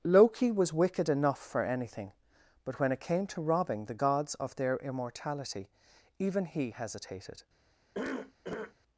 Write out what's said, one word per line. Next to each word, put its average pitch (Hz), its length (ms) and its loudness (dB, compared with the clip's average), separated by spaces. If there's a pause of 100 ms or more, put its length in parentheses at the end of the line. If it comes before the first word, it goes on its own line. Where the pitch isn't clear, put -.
Loki 220 480 8
was 190 220 2
wicked 170 360 2
enough 143 280 2
for - 260 -4
anything; 110 500 -4 (520)
but 127 140 -8
when 135 120 2
it 131 80 -2
came 185 280 -2
to - 140 -8
robbing 156 440 0
the 107 160 -6
gods 139 380 0
of 135 200 -8
their 131 220 0
immortality, 127 920 -8 (480)
even 196 260 -2
he 151 240 -4
hesitated. - 760 -12 (1500)